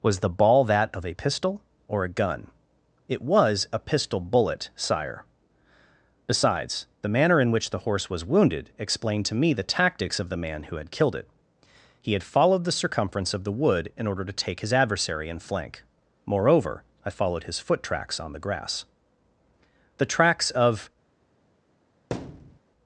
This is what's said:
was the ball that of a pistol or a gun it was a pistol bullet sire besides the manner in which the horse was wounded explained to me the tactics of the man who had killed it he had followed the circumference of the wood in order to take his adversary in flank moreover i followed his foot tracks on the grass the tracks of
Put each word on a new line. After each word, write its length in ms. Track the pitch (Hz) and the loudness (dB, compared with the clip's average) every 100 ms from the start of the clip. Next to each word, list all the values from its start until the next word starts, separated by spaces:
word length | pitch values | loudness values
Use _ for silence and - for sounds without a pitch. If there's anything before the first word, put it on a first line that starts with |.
was 180 | 113 95 | 2 2
the 100 | 98 | -2
ball 360 | 85 107 131 | 4 6 6
that 280 | 120 104 110 | 6 2 2
of 100 | - | -2
a 80 | 90 | -8
pistol 500 | 82 147 - 185 202 _ _ - | -4 -4 -2 -4 -4 _ _ -4
or 160 | 104 | -2
a 40 | 92 | -2
gun 420 | 90 98 64 - _ _ _ _ _ - | -2 -2 -2 -10 _ _ _ _ _ -8
it 120 | 127 | -6
was 460 | 127 208 127 104 - | 2 4 4 2 -2
a 60 | 110 | -6
pistol 400 | - 147 - 101 | -2 -2 0 -4
bullet 500 | 87 123 95 - - | 2 2 2 -2 -10
sire 500 | - - 80 71 55 - _ _ _ _ _ _ _ _ _ - | -10 -4 -2 -4 -10 -16 _ _ _ _ _ _ _ _ _ -4
besides 580 | 120 127 87 60 - - _ | 2 2 2 -4 -10 -12 _
the 80 | 104 | -2
manner 320 | 113 165 165 | 2 4 4
in 100 | 120 | 4
which 200 | 113 - | 2 -2
the 80 | 95 | -6
horse 300 | - 101 - | -2 -4 -2
was 160 | 87 | -8
wounded 440 | 87 180 175 78 - - | 0 4 4 2 -8 -12
explained 480 | 104 - 113 104 101 | -6 -4 -2 -2 -2
to 80 | |
me 180 | 110 165 | 0 0
the 100 | 113 | 0
tactics 560 | 95 - 180 - 90 - | -2 0 0 0 -4 -4
of 100 | 87 | -4
the 80 | 87 | -4
man 280 | 82 78 | -6 -8
who 100 | 73 | -8
had 160 | 80 78 | -10 -10
killed 240 | - 147 | 0 0
it 120 | 76 - _ _ _ _ _ _ _ | 0 -10 _ _ _ _ _ _ _
he 140 | - | -2
had 100 | 101 | -2
followed 420 | - 139 170 190 | 0 4 4 4
the 60 | 175 | 0
circumference 640 | - 170 - 98 104 95 | -2 -2 -2 -2 -2 -4
of 100 | 101 | -4
the 80 | 95 | -4
wood 400 | 107 147 98 - - | 0 2 2 -2 -6
in 80 | |
order 180 | 110 95 | -4 -4
to 100 | 95 | -6
take 260 | 98 - 90 | -6 -6 -6
his 140 | 107 | 0
adversary 560 | 127 127 98 - 78 78 | 2 2 0 -2 -4 -6
in 100 | 82 | -10
flank 440 | - 95 62 - _ _ _ _ - | -6 -6 -6 -14 _ _ _ _ -2
moreover 560 | 101 110 165 85 50 _ _ | 2 4 4 2 -10 _ _
i 60 | 101 | -10
followed 360 | - 95 85 | -2 -2 -2
his 140 | - - | -6 -10
foot 220 | - 170 | -4 -4
tracks 380 | - 80 - - | -2 -6 -6 -10
on 140 | 80 | -8
the 60 | 73 | -8
grass 460 | 95 90 - - - _ _ _ _ _ _ _ _ _ _ - | -6 -6 -6 -10 -10 _ _ _ _ _ _ _ _ _ _ -4
the 80 | |
tracks 460 | 131 - 170 160 - | -2 4 4 4 -2
of 400 | 127 120 110 - _ _ _ _ _ _ _ _ _ _ _ _ - - - - _ _ _ | 4 4 2 -8 _ _ _ _ _ _ _ _ _ _ _ _ -8 -8 -18 -20 _ _ _